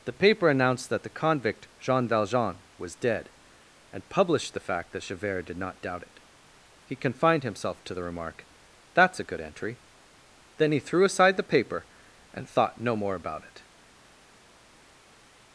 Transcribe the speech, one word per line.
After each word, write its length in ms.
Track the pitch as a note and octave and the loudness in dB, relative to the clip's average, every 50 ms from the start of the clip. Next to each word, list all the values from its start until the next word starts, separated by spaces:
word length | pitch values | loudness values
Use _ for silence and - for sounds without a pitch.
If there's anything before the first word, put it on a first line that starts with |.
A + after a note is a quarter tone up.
| _ | _
The 80 | - A#2+ | -10 -2
paper 360 | - F3+ G#3 G#3+ - F3 D#3+ | 4 4 4 6 6 4 4
announced 400 | C#3 C3+ C3 B2+ B2+ A#2+ - - | 4 6 4 4 2 0 -2 -4
that 140 | A#2 G2+ - | -4 -4 -4
the 60 | A2 | -8
convict 580 | - - - D#3+ D#3+ C#3 A2 A2 F#2+ - - - - | -6 -2 0 0 0 2 0 -2 -4 -4 -14 -20 -20
Jean 300 | - - - B2+ C3 B2 | -8 -2 0 0 0 2
Valjean 500 | A2 A#2 A2 G#2+ G2 A#2+ B2+ A#2 G2 F2 - - - - | 2 2 0 0 2 0 0 0 0 -4 -10 -18 -20 -14
was 180 | - F2+ F2 - | -12 -12 -12 -8
dead, 340 | - - A#2+ A2 F2 - - - - - - - - - - - - - - - | -2 0 0 0 -2 -6 -12 -20 -20 -20 -20 -20 -20 -20 -20 -20 -20 -20 -14 -14
and 140 | G2+ - - | -14 -14 -4
published 440 | - F3 G3 F3 D#3 A#2+ - - - | 0 0 2 2 2 0 0 -4 -10
the 120 | G2 - | -8 -4
fact 280 | - F#2 F2 F2 - - | -4 -4 -4 -4 -6 -10
that 100 | F#2+ - | -10 -8
Javert 400 | - G2+ E2+ G#2 G2+ F#2+ F#2 F2 | -8 -8 -6 -4 -4 -4 -4 -6
did 140 | F#2+ F2 | -8 -8
not 240 | F2 F#2+ F#2 F#2 - | -8 -8 -8 -8 -8
doubt 200 | - G2 F2 F2 | -10 -8 -8 -10
it. 180 | F2 - - - - - - - - - - - - - - - - | -12 -16 -20 -20 -20 -20 -20 -20 -20 -20 -20 -20 -20 -20 -20 -20 -12
He 100 | - C#3 | -12 -10
confined 480 | - - C3+ A#2 - - E3 E3 D#3 C3 | -2 -2 -4 0 2 2 4 4 2 -2
himself 400 | A#2+ G2 - - G2+ F2 - - | -6 -8 -6 -6 -6 -6 -8 -12
to 100 | - F#2+ | -10 -8
the 100 | F2+ F2 | -8 -6
remark, 440 | F2 E2+ E2+ E2 D#2+ - - - - - - - - - - - - - | -6 -6 -8 -8 -10 -12 -14 -20 -20 -20 -20 -20 -20 -20 -20 -20 -2 4
"That's 240 | E3+ F3+ F3+ - - | 4 4 4 2 -8
a 100 | G2+ - | -8 -8
good 100 | F#2 D#2+ | -8 -10
entry." 380 | D#2+ D#2+ D#2 - - G#2 B2+ - - - - - - - - - - - - - - - - | -10 -12 -12 -10 -10 -10 -10 -12 -20 -20 -20 -20 -20 -20 -20 -20 -20 -20 -20 -20 -20 -20 -2
Then 160 | - D#3 D3+ | 0 2 2
he 80 | D3+ C3+ | 2 0
threw 240 | - - - E3+ G3 | -2 0 2 2 4
aside 320 | F#3+ - - F#3 F#3+ F#3+ | 4 6 6 4 6 4
the 160 | G3 F#3+ - | 2 -2 2
paper, 340 | - C3+ G#2 - F#2 E2 - - - - - - - - - - - | 2 2 2 2 -6 -10 -10 -12 -20 -20 -20 -20 -20 -20 -20 -14 -12
and 140 | - C3+ | -12 -12
thought 320 | - - C3 A2+ - - - | -2 2 2 2 2 0 -4
no 160 | A2+ B2 A#2 | -2 -2 -2
more 200 | G#2+ G2+ G2 F#2+ | 0 -2 -4 -4
about 280 | F2 D#2+ E2+ D#2 D#2 - | -4 -6 -8 -8 -8 -12
it. 200 | - - - - - - - - - - - - - - - - - - - - - - - - - - - - - - - - - - - - - - - - - | -16 -20 -20 -20 -20 -20 -20 -20 -20 -20 -20 -20 -20 -20 -20 -20 -20 -20 -20 -20 -20 -20 -20 -20 -20 -20 -20 -20 -20 -20 -20 -20 -20 -20 -20 -20 -20 -20 -20 -20 -20